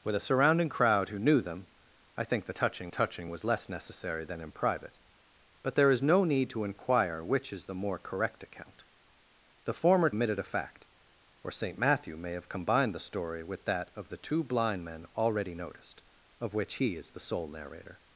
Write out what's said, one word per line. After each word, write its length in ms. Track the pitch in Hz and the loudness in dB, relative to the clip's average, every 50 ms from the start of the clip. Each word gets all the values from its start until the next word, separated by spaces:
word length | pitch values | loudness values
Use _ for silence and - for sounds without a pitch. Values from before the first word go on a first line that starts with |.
| _ | _
With 120 | 110 104 | 0 -2
a 120 | 101 - | 0 2
surrounding 420 | - 135 127 139 151 160 170 170 147 | 2 4 6 6 6 6 4 2 0
crowd 400 | - - 127 113 107 101 95 92 | 2 4 6 6 6 4 4 0
who 100 | 107 98 | -2 2
knew 220 | 107 139 156 127 | 4 6 6 6
them, 260 | 90 87 82 90 95 - _ _ _ _ _ _ _ _ _ | 4 0 -8 -8 -10 -16 _ _ _ _ _ _ _ _ _
I 60 | - 113 | -8 -2
think 240 | - 123 107 90 | -2 -2 -2 -2
the 60 | - | -6
touching 420 | 95 - - 113 - - 92 | -2 0 0 0 0 -4 -10
touching 440 | 87 - - 117 - - - 87 82 | -10 0 0 -2 0 -2 -10 -8 -8
was 140 | 85 82 - | -8 -4 0
less 260 | 113 117 104 - - | 0 0 0 -2 -8
necessary 560 | 95 85 - - - - - 90 82 80 80 | -8 -8 -8 -10 -12 -8 -6 -6 -4 -4 -4
than 160 | 78 87 82 | -6 -8 -8
in 100 | 82 80 | -8 -12
private; 460 | - - - 117 92 76 - - _ _ _ _ _ _ _ _ _ _ _ _ _ _ | -6 -2 0 0 0 -2 -6 -14 _ _ _ _ _ _ _ _ _ _ _ _ _ _
but 140 | - - - | -6 0 4
there 140 | 143 143 139 | 6 6 6
is 120 | 131 117 | 6 6
no 220 | 131 147 170 196 190 | 6 6 6 6 6
need 260 | 165 147 135 131 - | 4 4 2 2 0
to 140 | - 113 107 | -2 -4 -4
inquire 600 | 101 95 - - - 131 120 101 87 82 80 80 | -4 -6 -6 0 2 4 4 4 2 0 -4 -2
which 300 | 92 127 131 - - 104 | 0 0 0 0 -4 -10
is 100 | 90 - | -10 -8
the 160 | - 95 92 | -8 -6 -4
more 180 | 98 101 92 85 | -2 -2 -4 -4
correct 440 | - - - 95 107 120 - _ | -6 -6 -2 0 0 0 -2 _
account. 420 | - - - - - - - - - _ _ _ _ _ _ _ _ _ _ _ _ _ _ _ _ | -18 -18 -16 -18 -18 -18 -20 -20 -20 _ _ _ _ _ _ _ _ _ _ _ _ _ _ _ _
The 80 | - | -6
former 380 | 113 - - 170 190 185 170 147 | -4 2 4 6 6 6 4 2
omitted 300 | 107 107 120 107 104 95 | 2 2 0 0 0 -2
a 40 | 92 | -4
fact, 440 | - - 95 73 - - - - _ _ _ _ _ _ _ _ _ _ _ | -4 -4 -4 -4 -6 -14 -20 -20 _ _ _ _ _ _ _ _ _ _ _
or 100 | - - | -10 -8
Saint 260 | - - 113 92 82 | -6 -4 -6 -6 -2
Matthew 400 | - 120 135 147 - - - 78 | 0 2 2 2 2 -2 -10 -10
may 160 | 80 85 87 87 | -6 -6 -6 -6
have 160 | 87 - - | -6 -8 -6
combined 440 | - 95 85 95 113 131 135 113 85 | -8 -4 0 2 2 2 2 2 -2
the 140 | - - | -6 -10
story 360 | - - 101 85 82 82 82 82 | -6 -6 -4 -4 -4 -6 -8 -6
with 200 | 85 98 - - | -8 -10 -6 -2
that 280 | 107 95 90 90 - _ | -2 -2 -2 -4 -8 _
of 140 | 107 92 - | -14 -12 -12
the 80 | 87 | -12
two 260 | - - - 151 165 151 | -12 -6 -4 -2 -2 -2
blind 400 | 123 127 117 113 113 101 92 85 | 0 0 0 0 0 -2 -4 -6
men 220 | 85 82 80 - - _ | -8 -10 -12 -14 -8 _
already 380 | - 113 117 107 104 98 92 85 | 0 0 2 2 0 -2 -4 -6
noticed, 480 | 85 90 78 - - - - - - _ - _ _ _ _ _ _ | -8 -10 -10 -12 -16 -20 -20 -20 -20 _ -20 _ _ _ _ _ _
of 120 | 120 107 104 | -6 -2 -2
which 200 | 107 98 - - | -2 -2 -2 -2
he 240 | - 139 110 90 | 0 0 0 0
is 140 | 80 71 - | -4 -8 -12
the 140 | - - - | -14 -12 -8
sole 220 | - 110 90 82 | -6 -4 -4 -4
narrator. 540 | 76 76 80 73 69 73 85 - - - - _ _ _ | -6 -8 -10 -12 -12 -14 -14 -16 -18 -20 -20 _ _ _